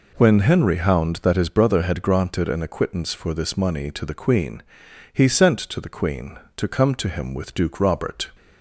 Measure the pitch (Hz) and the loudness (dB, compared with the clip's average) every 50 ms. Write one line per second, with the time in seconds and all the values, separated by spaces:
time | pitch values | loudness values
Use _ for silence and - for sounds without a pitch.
0 | _ _ _ - 123 110 107 101 95 117 175 185 143 98 82 85 85 101 95 85 | _ _ _ 4 6 6 6 6 4 4 4 4 4 2 0 2 2 2 2 4
1 | 80 82 85 - - 92 87 92 87 82 _ 110 113 113 101 85 85 90 90 92 | 2 0 -4 0 0 2 2 2 0 0 _ 2 2 4 2 0 0 0 -4 -2
2 | - 98 95 92 92 90 - 92 87 - 69 82 82 78 - - 120 - - 90 | 0 0 0 0 0 -2 -2 -4 -2 -2 -2 -4 -6 -8 -4 -4 -4 -4 -2 -6
3 | 80 - - - - 87 80 80 80 - - 98 95 92 85 71 69 73 - - | -6 -6 -10 -8 -6 -6 -4 -4 -4 -4 -2 -2 -2 -2 -2 -4 -8 -8 -8 -8
4 | - 76 78 - - - 127 104 78 60 55 - - _ - - - - - - | -8 -8 -10 -4 0 0 0 0 0 -4 -10 -14 -18 _ -20 -20 -20 -20 -20 -20
5 | - _ _ - 135 131 - - 185 180 131 101 - _ - - 92 - - - | -20 _ _ 2 2 2 4 4 4 4 4 0 -8 _ -10 -10 -10 -10 -6 -4
6 | - 80 71 64 62 - - - - _ _ - - 92 - - 131 139 131 - | -4 -4 -4 -6 -12 -14 -14 -18 -20 _ _ -8 -6 -4 0 0 0 0 0 -2
7 | - 92 80 78 67 64 65 64 - - _ - 87 78 - - 98 95 85 - | -6 -6 -6 -6 -8 -6 -8 -8 -10 -8 _ -2 -2 -2 0 0 0 0 2 0
8 | 82 82 - - - - - _ _ _ _ _ | -4 -10 -8 -10 -12 -12 -12 _ _ _ _ _